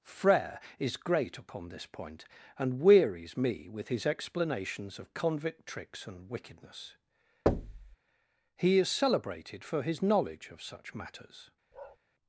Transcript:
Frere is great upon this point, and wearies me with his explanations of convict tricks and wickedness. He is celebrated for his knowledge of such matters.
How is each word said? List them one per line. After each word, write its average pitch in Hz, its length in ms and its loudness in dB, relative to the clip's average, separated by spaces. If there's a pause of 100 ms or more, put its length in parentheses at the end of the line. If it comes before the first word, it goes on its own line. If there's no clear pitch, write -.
Frere 151 560 2 (200)
is 131 180 -2
great 160 400 -2
upon 87 320 -12
this 90 160 -12
point, 80 400 -12 (320)
and 127 240 -2
wearies 131 560 6
me 98 320 -2
with 107 180 -8
his 123 180 -2
explanations 135 960 -4
of - 140 -16
convict 160 520 -2
tricks - 420 -12
and 92 220 -14
wickedness. - 680 -12 (1600)
He 190 240 6
is 175 100 2
celebrated 104 760 0
for 151 200 -2
his 156 180 -2
knowledge 180 480 2
of 80 120 -18
such - 340 -14
matters. - 560 -14 (760)